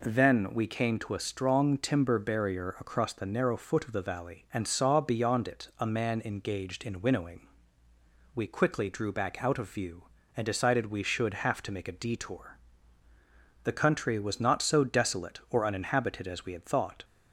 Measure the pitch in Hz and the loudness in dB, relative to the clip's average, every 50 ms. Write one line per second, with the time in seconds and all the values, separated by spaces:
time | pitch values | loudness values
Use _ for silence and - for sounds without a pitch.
0 | - 117 110 123 135 139 127 113 95 92 117 117 113 110 - - 127 117 113 107 | -4 0 4 6 8 8 8 6 2 0 0 0 0 0 0 0 2 2 2 0
1 | - - 107 90 - - - - 131 131 131 135 143 147 139 139 - - 151 143 | -2 -4 -4 -4 -4 -6 -4 0 2 4 4 6 6 4 4 2 0 0 2 2
2 | 135 127 120 107 101 117 107 110 104 98 92 90 90 92 - - - - - 123 | 4 4 2 2 2 0 0 0 0 0 0 -2 -4 -6 -6 -8 -14 -4 -2 -2
3 | 113 - - - 101 95 104 120 131 123 113 - - - - 156 - - 113 101 | -2 -2 -2 -6 -6 -4 0 0 2 0 0 -2 -2 0 0 0 0 0 -4 -4
4 | 90 101 90 87 85 87 85 - - _ - 120 104 - - - 135 131 143 156 | -4 -4 -6 -6 -8 -12 -14 -18 -16 _ -4 -4 -2 -2 0 2 4 4 4 4
5 | 143 - 120 113 117 117 123 123 113 - - - - - _ - 120 110 110 113 | 4 2 0 2 2 2 2 0 0 -4 -8 -12 -16 -16 _ -4 -2 -2 0 0
6 | 113 113 113 113 110 113 101 101 - 110 104 98 95 92 90 - - 117 95 90 | 0 0 -2 -2 -4 -4 -8 -6 -4 -4 -4 -4 -4 -6 -10 -10 -8 -8 -8 -2
7 | 95 127 131 95 85 87 87 - - - _ - _ _ _ _ _ - - _ | 2 2 2 2 0 -6 -14 -18 -20 -20 _ -20 _ _ _ _ _ -20 -20 _
8 | _ _ _ - - - - 123 107 - - - 190 165 - - 107 95 - - | _ _ _ -20 -20 -8 -4 -4 -4 -4 0 0 0 0 2 -2 -4 -4 -2 -4
9 | 110 104 98 107 98 92 - - 131 127 139 - 110 - - 107 95 87 82 87 | -4 -4 -2 -2 -4 -4 -4 -2 0 0 0 0 -4 -8 -6 -6 -6 -6 -8 -14
10 | - - - _ _ _ _ - 110 110 101 - - 123 123 120 107 104 107 104 | -20 -20 -20 _ _ _ _ -4 -2 -2 0 2 2 4 4 4 0 0 -4 -4
11 | 95 - - - 120 107 98 - - 127 113 - - - 98 92 - - 87 - | -2 -2 0 0 0 -2 -2 -2 -2 -2 -2 -2 -4 -8 -8 -6 -8 -10 -10 -6
12 | - 117 117 - - - 95 87 - - - - - - - _ - - - - | -4 -4 -4 -4 -6 -10 -10 -12 -12 -18 -20 -20 -20 -20 -20 _ -20 -20 -20 -20
13 | _ - - - - _ _ - - _ _ _ - 120 117 - - 151 156 - | _ -20 -20 -20 -20 _ _ -20 -20 _ _ _ -4 -4 0 2 2 2 2 2
14 | - 127 113 104 101 104 98 - 113 123 147 - - - - 151 139 120 - 123 | 0 -2 -2 0 -2 -4 -4 2 2 2 2 4 2 4 4 4 4 4 4 2
15 | 113 - - 95 87 - - - - _ - 120 107 107 101 95 92 - - 135 | 2 2 0 -4 -6 -6 -12 -16 -8 _ 0 2 2 2 -2 -2 -2 0 0 0
16 | 120 104 - - 95 92 90 - - 92 90 82 - - - 131 104 90 - - | 0 0 -4 -4 -8 -8 -8 -8 -8 -10 -10 -10 -6 0 0 0 0 0 -6 -16
17 | - _ _ _ _ _ | -20 _ _ _ _ _